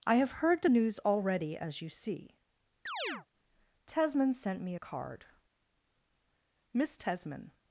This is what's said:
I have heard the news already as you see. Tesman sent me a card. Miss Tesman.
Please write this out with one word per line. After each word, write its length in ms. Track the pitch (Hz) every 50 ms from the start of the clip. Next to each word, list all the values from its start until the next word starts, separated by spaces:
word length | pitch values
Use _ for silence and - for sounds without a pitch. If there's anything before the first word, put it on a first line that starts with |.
| -
I 100 | - 226
have 160 | 247 277 254 -
heard 300 | - - 330 349 330 -
the 60 |
news 300 | 339 247 233 226 226 208 -
already 580 | - 208 202 208 190 190 190 180 165 151 151
as 240 | - 165 165 143 -
you 80 | 165 160
see. 400 | - - - 220 180 - - - _ _ _ _ _ _ _ _ _ _ _ 1077 932 784 587 403 285 196 - _ _ _ _ _ _ _ _ _ _ _ _
Tesman 460 | - - 320 311 311 277 277 269 269
sent 300 | 254 - - 202 190 -
me 140 | 185 185
a 40 | 180
card. 500 | 170 - - - 135 131 - 123 - - - _ _ _ _ _ _ _ _ _ _ _ _ _ _ _ _ _ _ _ _ _ _ _ _ _ _ _ _ -
Miss 240 | 233 302 302 -
Tesman. 540 | - - 202 175 175 - 156 139 135 - 160 _ _ _ _